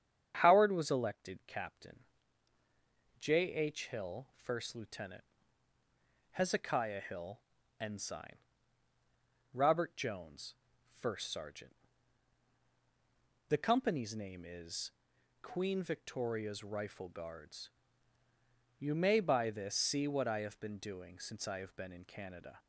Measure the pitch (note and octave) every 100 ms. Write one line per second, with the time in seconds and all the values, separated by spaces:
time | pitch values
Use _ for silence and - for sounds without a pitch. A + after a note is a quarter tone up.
0 | _ _ _ - E3+ G3 G#3 F#3 D3+ C3+
1 | A2+ - - F#2+ - G#2 F2 _ - -
2 | - _ _ _ _ _ _ _ _ _
3 | _ _ - D#3+ D#3 D#3+ D3+ - - A2+
4 | F#2 G2 C3+ _ - A#2+ - A#2 G#2+ -
5 | G2 F#2 _ _ _ _ _ _ _ _
6 | _ _ _ - F#3 G#3+ - C#3 A2 G2
7 | - F#2 F2 G#2+ _ _ _ _ A2 G2+
8 | - D#2+ - - _ _ _ _ _ _
9 | _ _ _ _ _ B2 C#3+ D#3+ E3 -
10 | A#2+ G2 E2 D2 - - _ _ _ -
11 | B2 G2 - - D2+ - - _ _ _
12 | _ _ _ _ _ _ _ _ _ _
13 | _ _ _ _ _ D3 - B3 B3 D#3
14 | A2 A2 G2 F#2 E2+ F2 E2+ E2+ - _
15 | _ _ _ _ - F3+ F#3+ F#3+ E3+ D#3
16 | - C3+ A#2 A2+ G#2+ G2+ G#2 G#2 G#2 -
17 | F#2 F2 E2 E2 D2+ - - _ _ _
18 | _ _ _ _ _ _ _ _ C#3+ D#3
19 | F#3 A3 E3 B2+ A2+ G#2 G2+ - - C#3+
20 | C#3+ C#3 A#2+ G#2+ G#2 - G#2+ G#2 G#2+ F#2
21 | F2 F#2 - G#2+ - F#2+ F#2+ - F#2 F2
22 | F2+ - G2 F2 - -